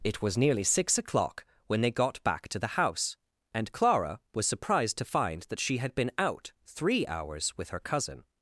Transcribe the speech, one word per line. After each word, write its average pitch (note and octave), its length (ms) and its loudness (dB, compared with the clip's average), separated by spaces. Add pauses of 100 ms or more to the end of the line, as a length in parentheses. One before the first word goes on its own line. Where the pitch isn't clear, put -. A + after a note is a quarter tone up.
It G#2+ 180 0
was G2+ 160 2
nearly B2 260 4
six - 340 2
o'clock - 480 -2 (220)
when A2 140 2
they A#2+ 100 4
got B2+ 320 0
back D#2+ 260 0
to G#2 100 -6
the A2 160 -4
house, A#2+ 420 0 (360)
and A2+ 180 -2
Clara A#2 480 2 (140)
was G#2+ 120 0
surprised D3+ 520 0
to B2 60 -4
find F2 460 0
that G#2+ 100 -6
she C3 200 -2
had B2+ 160 -4
been B2+ 240 0
out F3 340 -2 (120)
three G3 420 -2
hours D#2 500 -6
with F2+ 140 -8
her F2 100 -6
cousin. D2+ 440 -4 (180)